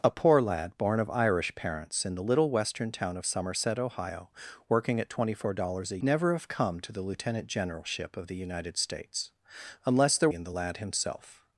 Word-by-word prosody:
A - - +7
poor 155 -4 +7
lad, 90 -5 -2
born 105 +1 +2
of 110 -3 0
Irish 110 -8 +3
parents 80 +5 -3
in 90 - -5
the 90 - -6
little 140 +8 +4
western 115 0 0
town 90 -6 -4
of 90 - -8
Somerset, 95 +5 0
Ohio, 125 -1 -5 0.4
working 115 +1 +2
at 115 - -4
twenty 110 -3 -1
four 100 - -3
dollars 95 -1 -3
a 95 - -5
never 155 +6 +4
have 165 - -4
come 85 -5 -1
to 115 - -10
the 95 -3 -6
lieutenant 110 +4 -4
generalship 90 -6 -4
of 90 -2 -9
the 95 - -7
United 85 -2 -6
States, - - -2 0.5
unless 135 +2 +6
there 160 -2 +5
in 85 - -9
the 90 - -10
lad 90 -1 -4
himself. 105 -4 -4
105 Hz, 195 wpm, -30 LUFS, 90-120 Hz, 0.5 s, A